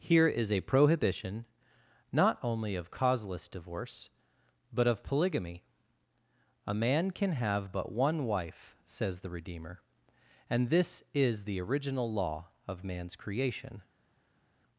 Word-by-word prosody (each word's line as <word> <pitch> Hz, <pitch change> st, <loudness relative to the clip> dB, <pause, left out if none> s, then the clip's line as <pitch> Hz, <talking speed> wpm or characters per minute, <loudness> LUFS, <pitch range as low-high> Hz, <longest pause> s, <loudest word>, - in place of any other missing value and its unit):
Here 165 Hz, -1 st, +7 dB
is 115 Hz, -7 st, 0 dB
a 100 Hz, -2 st, +3 dB
prohibition, 130 Hz, -, +3 dB, 0.7 s
not -, -, +5 dB
only 110 Hz, -3 st, -2 dB
of 90 Hz, -2 st, -5 dB
causeless 115 Hz, -8 st, 0 dB
divorce, 85 Hz, -1 st, -8 dB, 0.6 s
but 120 Hz, +1 st, +3 dB
of 120 Hz, -4 st, +2 dB
polygamy. 135 Hz, -, 0 dB, 1.0 s
A 100 Hz, -, -2 dB
man 135 Hz, -, +2 dB
can 195 Hz, 0 st, 0 dB
have 100 Hz, -7 st, -1 dB
but 95 Hz, -, -3 dB
one 140 Hz, +5 st, +2 dB
wife, 95 Hz, -7 st, -4 dB
says 90 Hz, -2 st, -2 dB
the 95 Hz, -, -9 dB
Redeemer; 85 Hz, 0 st, -10 dB, 0.7 s
and 120 Hz, 0 st, +2 dB
this 175 Hz, +2 st, +3 dB
is 120 Hz, -7 st, +2 dB
the 100 Hz, -2 st, -3 dB
original 130 Hz, +3 st, -1 dB
law 85 Hz, -5 st, -2 dB, 0.2 s
of 95 Hz, -2 st, -7 dB
man's 90 Hz, -2 st, -7 dB
creation. 120 Hz, +3 st, -4 dB
110 Hz, 125 wpm, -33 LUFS, 95-130 Hz, 1.0 s, Here